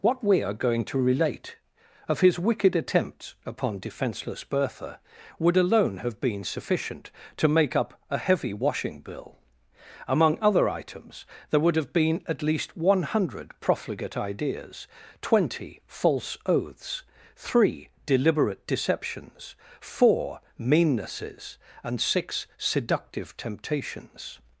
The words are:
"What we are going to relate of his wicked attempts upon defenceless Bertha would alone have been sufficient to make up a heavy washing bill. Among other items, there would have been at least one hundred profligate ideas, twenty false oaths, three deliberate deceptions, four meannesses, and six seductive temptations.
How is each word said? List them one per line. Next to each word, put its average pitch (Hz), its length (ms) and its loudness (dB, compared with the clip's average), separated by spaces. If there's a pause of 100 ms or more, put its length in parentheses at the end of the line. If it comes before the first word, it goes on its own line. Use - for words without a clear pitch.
"What 254 220 0
we 196 200 4
are 98 100 -2
going 117 320 0
to - 140 -2
relate 131 580 0 (500)
of 151 140 0
his 185 160 6
wicked 190 380 2
attempts - 600 -2 (100)
upon 110 340 -4
defenceless - 640 -6
Bertha - 560 -4 (400)
would 165 160 2
alone 180 440 4
have 120 200 -4
been 101 240 -2
sufficient - 680 -6 (260)
to 160 100 2
make 151 280 2
up - 340 -2
a 139 80 -2
heavy 143 360 0
washing 104 480 -2
bill. 76 360 -12 (720)
Among 151 340 4
other 196 260 4
items, - 580 -8 (260)
there 151 80 4
would 160 160 2
have 151 180 -2
been 160 340 2
at 151 140 -4
least 151 340 -2
one 185 280 2
hundred 117 560 -2
profligate - 580 -2
ideas, 101 680 -6 (340)
twenty 151 640 0
false - 580 -2
oaths, 101 580 -2 (320)
three 120 540 0 (160)
deliberate 139 640 2
deceptions, - 880 -6 (240)
four 107 640 2 (160)
meannesses, 127 1000 0 (260)
and 123 180 -4
six - 460 -4 (100)
seductive - 800 -4
temptations. - 1040 -8 (200)